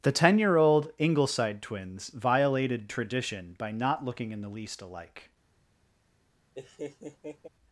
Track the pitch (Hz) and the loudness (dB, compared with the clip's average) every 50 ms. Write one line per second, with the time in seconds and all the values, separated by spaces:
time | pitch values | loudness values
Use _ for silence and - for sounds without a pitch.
0 | - 143 135 - 160 175 202 214 214 202 175 160 156 156 151 151 147 156 - - | 2 2 4 6 6 6 6 6 4 4 6 6 6 8 6 4 2 0 -4 0
1 | 156 165 165 147 139 135 - - 117 107 104 104 - - 113 98 95 92 92 95 | 0 2 4 2 2 2 0 -2 -2 -2 -4 -8 -10 -8 -8 -8 -8 -10 -12 -12
2 | - - - 123 117 123 123 135 139 143 135 131 131 123 123 113 104 104 - - | -14 -14 -12 -2 0 2 4 4 4 2 2 0 0 -2 -4 -6 -6 -8 -6 -6
3 | 117 101 123 127 120 - 107 98 90 87 87 _ 110 107 107 110 123 135 151 156 | -6 -4 -4 -4 -4 -6 -8 -10 -12 -14 -12 _ -10 -8 -6 -2 -2 -2 -2 -2
4 | 147 123 120 - 123 110 110 104 104 101 101 110 107 104 - - 101 90 90 87 | -4 -8 -6 -6 -8 -8 -8 -10 -10 -10 -10 -12 -12 -12 -14 -14 -14 -14 -14 -14
5 | 82 82 _ - - _ _ _ _ _ _ _ _ _ _ _ _ _ _ _ | -16 -16 _ -20 -20 _ _ _ _ _ _ _ _ _ _ _ _ _ _ _
6 | _ _ _ _ _ _ _ _ _ _ _ 131 135 - - - 151 143 - _ | _ _ _ _ _ _ _ _ _ _ _ -16 -16 -16 -14 -12 -12 -12 -12 _
7 | - 147 143 _ - 151 147 _ _ 160 _ _ _ _ | -18 -18 -18 _ -16 -16 -16 _ _ -20 _ _ _ _